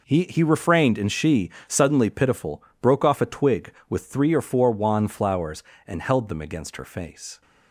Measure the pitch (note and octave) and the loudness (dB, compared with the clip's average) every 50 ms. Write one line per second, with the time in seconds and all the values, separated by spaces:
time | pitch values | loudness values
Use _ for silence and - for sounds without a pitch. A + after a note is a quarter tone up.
0 | _ _ C#3 D#3+ F3+ - - D#3+ E3 D3+ D#3+ - - - E3+ E3 D#3 B2 G#2+ G#2 | _ _ 0 0 0 0 0 0 2 2 2 2 4 2 4 4 4 4 2 2
1 | G2+ G#2+ - - - D#3+ D3+ A2+ F2 E2+ - - - _ - - D3 C#3+ D3 C3+ | -2 -2 -2 0 2 2 2 2 0 -4 -10 -20 -14 _ 0 2 2 4 4 2
2 | A#2 G2+ - - C#3 B2+ A#2+ - - D#2+ D2 - _ _ _ _ - A#2+ C#3 B2+ | 2 0 0 0 0 0 0 -4 -6 -10 -10 -10 _ _ _ _ 2 2 2 4
3 | - D3 C#3 - - - - - C#3+ C#3 A#2 F2 - - _ - _ _ - - | 2 0 2 0 -4 -6 -2 -2 0 0 0 0 -4 -12 _ -20 _ _ -6 -6
4 | - - - C3 C#3+ D#3 E3 C#3 - - - B2 B2+ B2 A2+ G2+ G#2 G#2+ G#2+ G#2+ | -6 -6 -2 0 0 2 0 0 -2 -2 0 2 2 2 2 0 0 0 2 2
5 | G#2+ G2+ - - G#2+ G2 F#2+ F2+ E2+ D#2 D#2 - _ - - _ _ - E2+ A2+ | 0 -2 -2 -2 -2 -2 0 -2 -4 -8 -10 -14 _ -20 -20 _ _ -12 -12 -10
6 | - - C3 C3 A#2 G2 E2 D#2 D2+ D2 E2+ D#2+ D2 - - - B1+ - - F#2 | -2 0 0 0 0 -4 -8 -8 -8 -8 -10 -10 -10 -12 -14 -14 -16 -12 -12 -12
7 | F2 D#2 - - - - - _ _ _ _ _ _ _ | -12 -12 -14 -18 -18 -20 -20 _ _ _ _ _ _ _